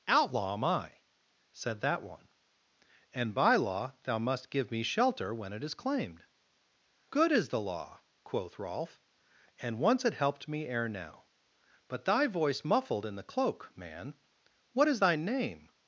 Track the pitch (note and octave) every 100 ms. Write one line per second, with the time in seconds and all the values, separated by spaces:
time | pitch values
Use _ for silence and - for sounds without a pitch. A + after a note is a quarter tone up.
0 | - C4+ C4 B2 F#2+ G#2 C#3 E3 E2+ -
1 | _ _ _ _ _ - A#2+ G#2 C3+ E3+
2 | G2 E2+ _ _ _ _ _ _ _ -
3 | _ B2+ A#2 G#2 F3+ A#3+ A2+ F#2+ B2+ -
4 | - A2+ A#2 C3 - C#3 A2 A2+ A2+ -
5 | B3+ - F#2+ A2+ G2 G#2+ D3 - B3+ C#4
6 | A2 E2 - _ _ _ _ _ _ _
7 | _ C#4 E4 C#4+ C#3+ A#2+ G2 F2 C#2+ -
8 | _ _ - A#2 F2+ - F#2+ G2 E3+ -
9 | _ _ _ _ _ - B2 A2+ E3 B3+
10 | A#3 C#3+ C#3+ C#3 - D3+ D3 A#2+ A#2 G2+
11 | D#2+ - _ _ _ _ _ _ _ -
12 | - A3+ C#4+ F3+ D3+ C3+ D3+ A#3 C4 G#2+
13 | G#2+ G2+ - - B3+ - - - F2 D#2+
14 | A2+ - _ _ _ _ _ A#3+ D4+ A#3+
15 | F#3 D#3 E3+ C4 C#3+ D#2+ D2+ _